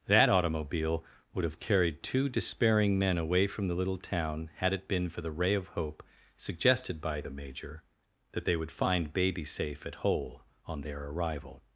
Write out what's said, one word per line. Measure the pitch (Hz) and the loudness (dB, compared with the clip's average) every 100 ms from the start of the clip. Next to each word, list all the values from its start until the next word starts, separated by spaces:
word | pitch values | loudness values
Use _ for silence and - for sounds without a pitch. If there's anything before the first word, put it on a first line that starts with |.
| - | 4
That | 107 131 | 6 6
automobile | 95 82 80 76 82 80 82 - - _ | 6 4 0 -2 -2 0 0 -4 -20 _
would | 98 | -2
have | 82 - | -2 -4
carried | - 98 87 73 | 0 2 2 0
two | - 131 139 | -2 -2 0
despairing | 113 - - 113 107 104 95 | 0 -2 2 4 4 4 4
men | 98 87 | 2 2
away | 80 90 98 | 2 2 2
from | - 98 | 0 -2
the | |
little | 87 92 95 | 0 0 -2
town | - 90 80 78 82 | -2 -2 0 -4 -8
had | - 92 | -2 0
it | 92 - | 0 -2
been | 92 87 | -2 -2
for | - | -4
the | 80 | -6
ray | 78 87 | 0 2
of | 101 92 | 0 -2
hope | - 78 - - _ _ | -4 -4 -6 -20 _ _
suggested | - - 85 127 123 - 80 | -10 -8 2 4 4 0 -4
by | 78 76 | -4 -4
the | 71 | -6
major | 69 69 65 71 78 _ _ _ _ _ | -8 -10 -10 -12 -12 _ _ _ _ _
that | - | -4
they | 92 | 0
would | 85 78 | -2 -2
find | - 110 90 78 | -2 0 2 0
baby | 92 92 82 | 0 0 0
safe | 76 - 78 73 | -6 -4 -4 -4
at | 82 | -10
hole | - 104 85 67 64 - _ | -2 0 0 -2 -12 -20 _
on | - 78 | -8 -6
their | 69 71 | -6 -8
arrival. | 71 80 82 76 64 65 _ | -6 -2 -2 -4 -8 -16 _